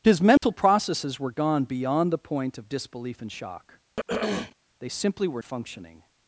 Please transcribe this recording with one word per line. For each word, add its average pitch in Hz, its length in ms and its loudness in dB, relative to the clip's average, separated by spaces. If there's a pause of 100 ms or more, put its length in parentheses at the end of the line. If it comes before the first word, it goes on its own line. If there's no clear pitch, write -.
His 208 160 8
mental 208 320 6
processes 185 680 2
were 135 120 -4
gone 151 340 0
beyond 135 460 0
the 165 60 0
point 135 400 -6
of 107 100 -16
disbelief 123 540 -8
and 110 100 -10
shock; - 480 -14 (1000)
they 123 100 -10
simply 196 380 -2
were 123 140 -6
functioning. 90 640 -12 (240)